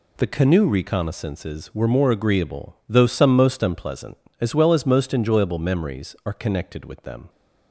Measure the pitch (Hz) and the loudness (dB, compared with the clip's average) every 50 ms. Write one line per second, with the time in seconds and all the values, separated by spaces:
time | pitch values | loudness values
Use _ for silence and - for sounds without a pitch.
0 | _ _ _ - 127 - - - 139 135 160 202 214 151 104 95 90 - 113 95 | _ _ _ -6 -6 -4 0 0 2 4 4 4 4 2 0 0 -2 -2 -4 -2
1 | 82 80 - - - 78 71 - - 80 76 78 78 - _ 107 113 117 120 135 | -2 -4 -6 -8 -10 -10 -10 -10 -10 -10 -10 -10 -12 -12 _ -2 0 0 2 2
2 | 143 131 117 101 107 107 101 95 85 71 71 69 71 - - _ _ - 110 123 | 2 2 0 0 0 0 2 0 0 -2 -6 -12 -12 -14 -20 _ _ 2 4 4
3 | 123 117 - - 151 135 127 127 131 131 - - 113 92 85 - - 73 67 64 | 4 4 4 2 4 4 6 4 4 2 2 -2 -2 -2 -2 -4 -8 -10 -10 -10
4 | - 52 - _ _ _ _ _ 120 120 - 147 156 165 170 151 - 135 127 135 | -12 -16 -18 _ _ _ _ _ -4 -2 2 2 4 4 2 2 2 2 2 2
5 | 127 - - 123 107 110 110 107 101 85 87 80 82 90 92 87 80 71 65 65 | 2 0 -2 -2 0 2 2 2 2 0 -2 -4 -2 -2 -2 -2 -4 -6 -8 -10
6 | 71 - - _ _ 104 98 _ - 113 98 92 82 _ - 82 69 67 67 - | -14 -16 -18 _ _ -10 -10 _ -4 -4 -4 -4 -6 _ -12 -14 -14 -14 -18 -14
7 | _ 65 60 58 71 87 _ _ _ _ _ _ _ _ | _ -14 -14 -14 -16 -20 _ _ _ _ _ _ _ _